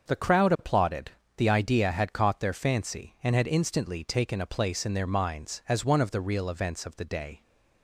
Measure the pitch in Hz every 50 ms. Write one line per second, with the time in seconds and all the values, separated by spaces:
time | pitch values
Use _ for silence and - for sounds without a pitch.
0 | _ - 139 - - - 180 185 196 190 170 - - - - 104 90 80 80 69
1 | 65 - - _ _ _ _ - 123 107 107 107 101 107 127 117 104 92 85 -
2 | 107 92 _ - 110 101 98 _ - 98 92 - - 139 131 113 95 - - -
3 | 98 - _ _ - 123 120 123 123 - 156 165 170 - - 156 107 87 87 82
4 | 80 - - 127 120 - 117 98 90 - - - 110 95 87 - - 110 98 98
5 | 95 90 98 98 95 85 78 76 78 - - - _ - 120 107 98 123 147 151
6 | 127 101 - 101 92 98 104 101 92 90 87 87 101 87 82 - - 90 - -
7 | 85 76 - 82 73 76 - - _ _ _ _ _ _ _ _